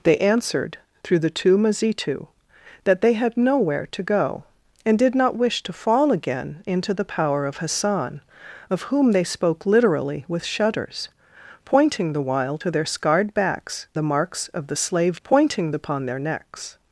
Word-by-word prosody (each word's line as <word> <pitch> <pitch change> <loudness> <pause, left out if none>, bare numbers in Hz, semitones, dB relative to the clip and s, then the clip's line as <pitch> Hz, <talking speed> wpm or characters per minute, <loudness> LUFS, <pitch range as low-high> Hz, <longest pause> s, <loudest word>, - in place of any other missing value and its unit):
They 165 -2 +6
answered 215 +4 0 0.2
through 180 - +2
the 160 0 +1
two 185 +4 +4
Mazitu 215 0 0 0.6
that 190 -1 +3
they 230 +1 +6
had 235 0 -1
nowhere 240 - +2
to 200 - -6
go, 205 +1 -1 0.4
and 220 -1 +4
did 255 +2 +4
not 260 -2 +2
wish 240 -2 +1
to 185 - -8
fall 240 - +3
again 150 - -4
into 185 +1 -1
the 205 +1 -3
power 145 -6 -1
of 140 +1 -6
Hassan, 165 -1 -2 0.5
of 185 - -2
whom 270 -2 +3
they 185 -3 +3
spoke 170 +2 -2
literally 160 - +3
with 170 -1 -4
shudders, 215 0 -2 0.6
pointing 270 - +3
the 150 - -1
while 135 +1 -2
to 180 +2 -4
their 155 -1 -1
scarred 190 +8 +1
backs 200 -4 -2
the 155 - -1
marks 150 +3 -1
of 175 -6 -8
the 145 - -6
slave 175 0 0
pointing 270 - +3
upon 145 -3 -4
their 125 +2 -5
necks. 155 +1 -7
185 Hz, 165 wpm, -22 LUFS, 155-220 Hz, 0.6 s, They